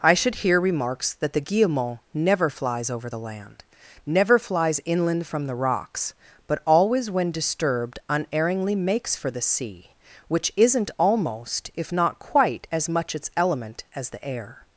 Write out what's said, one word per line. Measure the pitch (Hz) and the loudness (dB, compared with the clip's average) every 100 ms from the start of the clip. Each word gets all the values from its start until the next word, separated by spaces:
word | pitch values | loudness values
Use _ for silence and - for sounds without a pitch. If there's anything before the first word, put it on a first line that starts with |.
I | 156 | 6
should | 180 247 | 4 2
here | - 190 180 | 0 2 4
remarks | 185 160 123 127 - | 4 0 -2 -2 -6
that | - 147 | -4 -2
the | 151 | -2
Guillemot | 143 208 202 143 123 120 _ | 0 2 4 2 -2 -6 _
never | 151 170 196 160 | 0 2 4 2
flies | - 127 120 120 | 0 -4 -2 -4
over | 120 120 | -6 -6
the | 113 | -8
land, | 113 107 104 110 _ _ - - - | -8 -10 -14 -20 _ _ -20 -14 0
never | 170 196 240 | 2 6 4
flies | - 180 165 156 - | 4 0 2 0 0
inland | 170 170 170 165 | 2 2 0 -2
from | 151 139 | -4 -4
the | 123 | -2
rocks, | 131 113 - - - - - - - | 0 0 -4 -10 -10 -10 -20 -20 -4
but | 151 - | -2 4
always | 160 202 254 226 | 4 6 2 0
when | 185 175 | 0 0
disturbed | 160 - - 151 123 120 - - | -2 -6 -2 0 0 -4 -10 -4
unerringly | 147 - 156 165 190 190 208 | -4 -2 -2 0 0 -2 0
makes | 180 202 - - | 0 -2 -2 -4
for | 135 | -4
the | 120 | -4
sea, | - - 120 90 - _ - - _ | -4 -4 -6 -10 -20 _ -20 -20 _
which | 170 - - | -2 -2 4
isn't | 240 247 208 - | 4 4 -2 0
almost, | 180 226 147 110 120 - - | 2 2 -2 -4 -8 -10 -8
if | - 165 | -10 -4
not | 175 170 - | 0 0 -2
quite, | - 285 208 110 - | 0 2 2 0 -6
as | 165 151 | -4 -2
much | 165 165 151 | -4 -4 -8
its | - - | -6 0
element | 180 139 110 113 - 143 | 0 0 -6 -12 -12 -10
as | 127 | -10
the | - | -10
air. | 143 127 104 - - | -8 -8 -10 -18 -20